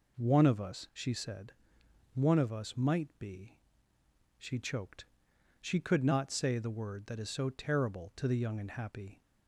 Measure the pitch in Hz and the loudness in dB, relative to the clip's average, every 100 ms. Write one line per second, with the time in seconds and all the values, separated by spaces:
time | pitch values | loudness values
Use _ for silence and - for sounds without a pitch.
0 | _ - 120 143 151 104 95 - - - | _ -2 4 8 8 6 -4 -10 -14 -6
1 | - 120 - 98 104 - _ _ _ _ | -4 -4 -6 -10 -14 -20 _ _ _ _
2 | _ 127 143 160 120 110 107 127 131 170 | _ 0 4 4 4 -2 -6 0 2 2
3 | 147 _ 104 92 101 _ _ _ _ _ | -2 _ -12 -10 -16 _ _ _ _ _
4 | _ _ _ _ - 123 - 123 92 - | _ _ _ _ -6 -4 -4 -6 -8 -16
5 | - _ _ _ _ _ - 180 - 170 | -20 _ _ _ _ _ -2 -2 2 2
6 | 131 135 139 - 139 120 113 110 107 101 | 4 2 0 -2 0 0 -2 -4 -6 -8
7 | 104 110 104 - 131 - - 147 120 95 | -8 -8 -6 -4 -4 -4 0 2 2 -2
8 | 87 - 131 123 117 107 101 - 110 - | -12 -4 0 2 0 -2 -6 -6 -8 -8
9 | 98 - _ _ | -14 -16 _ _